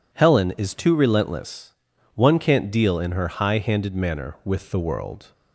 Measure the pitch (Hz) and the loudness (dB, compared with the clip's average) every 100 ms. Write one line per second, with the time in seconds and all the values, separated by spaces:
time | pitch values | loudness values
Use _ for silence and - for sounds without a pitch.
0 | _ - 165 131 90 - 98 - 170 160 | _ 2 4 6 2 -2 -6 -2 0 2
1 | 131 107 - 82 - - - _ _ _ | 4 2 0 -6 -10 -18 -20 _ _ _
2 | _ - 127 160 - 139 107 113 107 85 | _ 2 4 4 2 0 2 0 2 0
3 | 87 92 87 - 101 110 110 104 101 92 | -2 -2 -4 -2 -2 -2 0 -2 -2 -2
4 | 90 76 65 - 98 95 - 95 82 58 | -4 -4 -8 -10 -4 -4 -4 -4 -2 -4
5 | 50 107 - _ _ | -8 -14 -18 _ _